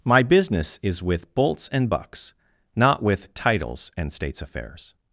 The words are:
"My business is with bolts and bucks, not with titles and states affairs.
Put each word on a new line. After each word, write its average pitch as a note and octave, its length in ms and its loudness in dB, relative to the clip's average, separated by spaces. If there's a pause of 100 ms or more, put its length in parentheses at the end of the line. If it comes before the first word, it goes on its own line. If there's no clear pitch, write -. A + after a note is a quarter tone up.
"My B2 200 6
business B2+ 580 2
is F#2 220 -2
with F2 320 -2
bolts D3+ 360 0
and B2+ 200 0
bucks, - 460 -6 (420)
not C3 260 2
with G2+ 320 0
titles D#2 600 -2
and D2+ 160 -4
states - 280 -8
affairs. - 540 -14 (180)